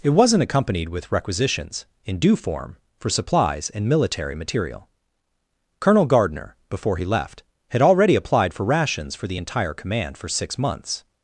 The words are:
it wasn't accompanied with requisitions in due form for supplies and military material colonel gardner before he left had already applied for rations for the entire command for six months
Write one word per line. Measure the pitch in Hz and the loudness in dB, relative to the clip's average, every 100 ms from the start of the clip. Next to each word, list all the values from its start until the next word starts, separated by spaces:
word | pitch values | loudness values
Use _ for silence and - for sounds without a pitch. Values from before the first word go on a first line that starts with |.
it | 143 | 4
wasn't | 156 247 220 | 6 6 4
accompanied | 127 139 - 90 82 | 2 0 0 -4 -4
with | 87 - | -8 -4
requisitions | 95 - 92 131 - - - - _ | -4 -2 -4 -2 -4 -8 -12 -16 _
in | - 92 | -8 0
due | 180 | 2
form | 220 - 73 - - _ _ | 2 0 -6 -10 -16 _ _
for | 110 | -4
supplies | - - 175 92 73 - | -4 0 2 2 -2 -8
and | 104 107 | -4 0
military | 156 113 - 71 | 2 0 -2 -6
material | 73 85 123 76 53 _ _ _ _ _ _ _ _ _ _ | -8 -6 -4 -4 -8 _ _ _ _ _ _ _ _ _ _
colonel | 190 214 | 4 4
gardner | 143 127 95 76 - _ _ | 6 4 2 -4 -14 _ _
before | 98 110 90 | -6 -4 -2
he | |
left | 90 101 71 - _ _ _ | -2 -2 -4 -14 _ _ _
had | 120 | 2
already | 147 185 202 | 4 6 4
applied | 117 - 123 92 | 4 2 2 2
for | - | -2
rations | 101 156 151 - 71 | -2 0 -2 -4 -8
for | - 98 | -10 -8
the | 90 | -6
entire | 87 127 87 | -6 -4 -4
command | 73 92 113 76 - | -6 -4 -4 -4 -8
for | 87 | -8
six | - - - | -6 -6 -4
months | 135 76 - - _ _ | -4 -4 -8 -12 _ _